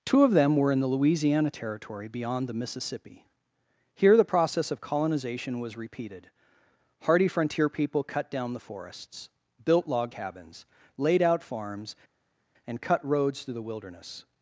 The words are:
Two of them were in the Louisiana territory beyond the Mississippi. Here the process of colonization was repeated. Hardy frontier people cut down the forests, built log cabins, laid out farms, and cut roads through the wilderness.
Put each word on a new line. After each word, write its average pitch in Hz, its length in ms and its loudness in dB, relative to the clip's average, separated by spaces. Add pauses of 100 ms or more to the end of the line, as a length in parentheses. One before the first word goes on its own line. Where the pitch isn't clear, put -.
Two 277 180 6
of 262 80 6
them 151 260 6
were 139 140 4
in 135 80 2
the 135 100 0
Louisiana 147 600 2
territory 107 560 -10
beyond 120 400 -4
the 120 60 -8
Mississippi. 117 720 -10 (680)
Here 196 240 8
the 220 80 6
process 165 460 0
of 143 100 -6
colonization 135 800 -4
was 117 180 -8
repeated. 107 520 -12 (760)
Hardy 175 240 4
frontier 156 420 0
people 147 340 -2
cut - 280 -6
down 123 220 -6
the 120 60 -8
forests, - 680 -16 (340)
built 165 240 2
log 120 240 -2
cabins, 90 580 -12 (300)
laid 165 260 2
out 170 200 2
farms, 104 540 -10 (680)
and 117 160 -8
cut - 240 0
roads 139 380 0
through 123 120 -8
the 117 60 -8
wilderness. 98 640 -12 (160)